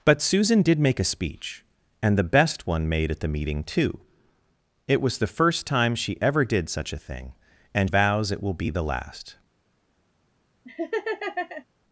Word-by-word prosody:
But 150 -1 +6
Susan 205 +6 +4
did 165 -2 +4
make 135 -6 +2
a - - +2
speech - - -4 0.4
and 105 -2 +3
the 100 - +4
best 145 - +3
one 80 -2 -2
made 80 0 -1
at 80 - -5
the - - -4
meeting, 75 0 -4
too. - - -1 0.9
It 140 - +3
was 130 -1 -1
the 110 - 0
first 165 0 +1
time 120 -4 +2
she 115 - -3
ever 140 +2 +3
did 110 -9 -1
such - - -5
a - - -7
thing 65 -1 -13 0.4
and 100 -2 +1
vows 100 +2 +2
it 100 - -5
will 100 -1 -2
be 80 - -4
the 90 - -3
last. 65 -5 -8
105 Hz, 165 wpm, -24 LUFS, -, 0.9 s, But